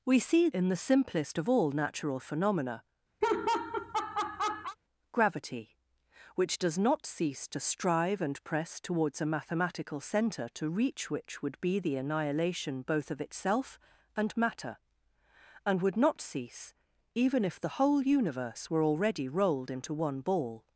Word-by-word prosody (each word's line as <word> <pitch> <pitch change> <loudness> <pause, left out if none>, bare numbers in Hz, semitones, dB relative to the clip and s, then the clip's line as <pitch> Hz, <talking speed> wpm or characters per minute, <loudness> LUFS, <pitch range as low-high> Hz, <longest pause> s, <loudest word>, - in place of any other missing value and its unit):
We 255 -1 +6
see 330 +8 +5
in 185 -10 +1
the 185 -2 0
simplest 240 - +2
of 165 - -2
all 245 - +5
natural 145 -1 -2
phenomena, 150 - -1 2.3
gravity, 155 - 0 0.6
which 185 -1 +2
does 175 -1 0
not 255 +10 +3
cease 150 -6 -3
to 145 - -6
strive 175 +6 +1
and 140 -3 -3
press 160 +1 -3
towards 160 -6 -1
a 155 - 0
mathematical 160 0 -2
centre 210 - -1
to 155 +4 -4
reach 230 - -1
which 145 - -6
would 145 - -5
be 185 +2 +1
the 165 -7 -1
annihilation 150 +1 -1
both 150 +2 -1
of 155 - -5
itself 200 - -2 0.4
and 215 +1 -1
matter, 230 -1 -1 0.9
and 190 -3 +2
would 195 0 +2
not 295 +6 +4
cease 125 -6 -9 0.4
even 255 -1 +4
if 175 -3 -2
the - - -5
whole 280 +1 +5
universe 170 - 0
were 160 -1 +3
already 155 -1 +1
rolled 150 -5 +1
into 130 +3 -6
one 150 -3 -2
ball. 130 - -2
165 Hz, 140 wpm, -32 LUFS, 145-210 Hz, 2.3 s, We